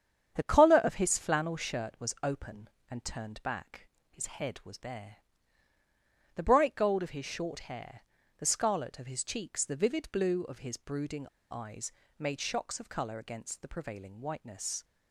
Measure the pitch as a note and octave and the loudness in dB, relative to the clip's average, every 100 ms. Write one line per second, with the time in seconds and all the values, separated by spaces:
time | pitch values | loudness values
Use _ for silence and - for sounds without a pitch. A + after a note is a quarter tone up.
0 | _ _ _ - - - D#4+ D#4 - - | _ _ _ -4 6 10 12 10 6 2
1 | F#3 - - D#3 D#3+ D#3+ - C3 A2+ - | 0 0 2 0 0 -4 -4 -4 -4 -6
2 | A#2+ - C#3+ C#3 - G#2+ A2+ _ _ A#2+ | -8 -2 -2 -2 -8 -12 -18 _ _ -8
3 | - B2 A2 G#2+ C3+ A2 - - - _ | -6 -6 -8 -8 -6 -6 -10 -20 -20 _
4 | _ - - - C#3 - G2 G2 - A#2 | _ -10 -10 -6 -6 -6 -14 -12 -10 -10
5 | G#2 G#2+ _ _ _ _ _ _ _ _ | -12 -18 _ _ _ _ _ _ _ _
6 | _ _ _ - E3+ C4 D4 - G#3 G3 | _ _ _ -4 6 6 6 2 2 2
7 | F3+ C#3+ C3+ - E3+ - - B2 - A#2+ | -2 -6 -8 -4 -4 -6 -10 -10 -10 -16
8 | _ _ _ _ D#3 - A3 F#3+ B2+ - | _ _ _ _ -2 2 2 2 -4 -8
9 | B2+ B2+ - A#3 E3 - - C#3 G#3+ D#4 | -8 -8 -4 -6 -6 -6 -4 2 2 2
10 | - G3 F#3+ F3+ - - B2+ A#2 - C#3+ | -2 0 2 2 -2 -8 -8 -10 -6 -4
11 | D3 D3 C3+ _ _ A#2+ A2 - - _ | -4 -6 -10 _ _ -10 -8 -10 -12 _
12 | _ _ D3 C#3+ - A#3+ - - A3+ - | _ _ -4 -2 -2 -2 -4 -10 -6 -4
13 | A#2 A2+ A2+ A#2 - - - - A#2+ G#2 | -4 -6 -8 -10 -8 -12 -8 -8 -8 -10
14 | F#2+ G#2 C#3 D#3 A#2+ F#2+ - - - _ | -12 -10 -8 -8 -10 -8 -6 -6 -10 _
15 | _ | _